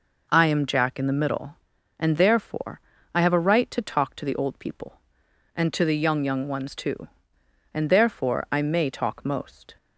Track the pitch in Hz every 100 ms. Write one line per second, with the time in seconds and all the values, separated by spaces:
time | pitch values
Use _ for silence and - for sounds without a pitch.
0 | _ _ _ 156 165 151 139 135 127 -
1 | 135 139 151 - 147 - _ _ _ -
2 | 160 156 190 226 - - - - _ _
3 | _ 175 175 175 175 214 - - - -
4 | 139 - 143 - 139 - - - - -
5 | _ _ _ _ _ - 170 - 165 151
6 | 156 151 139 131 139 139 135 - 151 -
7 | - _ _ _ _ _ _ 151 151 190
8 | 226 - 127 120 - 147 147 170 143 -
9 | 117 - 139 143 - - - - _